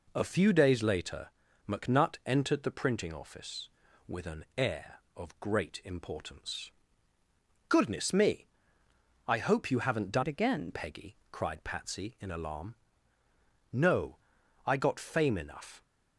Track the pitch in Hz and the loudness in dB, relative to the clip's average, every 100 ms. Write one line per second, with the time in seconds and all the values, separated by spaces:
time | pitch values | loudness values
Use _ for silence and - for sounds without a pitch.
0 | _ 123 107 - 202 165 139 123 110 92 | _ -2 0 4 6 8 6 6 4 2
1 | - 71 - _ _ _ - 101 - 131 | -2 -10 -12 _ _ _ -6 -4 2 4
2 | 165 - - 135 135 143 135 - 135 113 | 4 0 0 0 2 -2 -2 -2 -2 -2
3 | 85 76 67 - - - - _ _ _ | -4 -8 -12 -16 -12 -12 -14 _ _ _
4 | - 90 87 78 - - 123 76 - - | -10 -8 -8 -10 -8 -2 -2 -2 -10 -20
5 | _ - 87 - 104 104 85 - - 90 | _ -14 -14 -10 -2 0 0 -8 -10 -10
6 | - 76 - 65 - - - _ _ _ | -8 -10 -10 -14 -12 -12 -12 _ _ _
7 | _ _ _ _ _ _ _ 330 165 90 | _ _ _ _ _ _ _ 4 4 -2
8 | - 185 202 85 _ _ _ _ _ _ | 0 4 4 2 _ _ _ _ _ _
9 | _ _ - 117 107 220 - 123 131 113 | _ _ -2 0 2 0 2 0 0 -2
10 | 95 131 143 143 233 196 85 - 82 - | 0 0 0 0 0 0 -4 -8 -10 -12
11 | - - _ - 85 78 - 82 - - | -18 -20 _ -6 -4 -4 -8 -10 -8 -8
12 | 101 _ 98 85 80 76 95 - _ _ | -10 _ -8 -6 -6 -8 -10 -14 _ _
13 | _ _ _ _ _ _ _ 117 175 127 | _ _ _ _ _ _ _ 2 4 2
14 | 69 - _ _ _ _ - 139 143 - | 0 -10 _ _ _ _ -2 2 2 0
15 | - 160 151 98 71 - - - _ _ | -4 0 2 0 -4 -14 -18 -20 _ _
16 | _ | _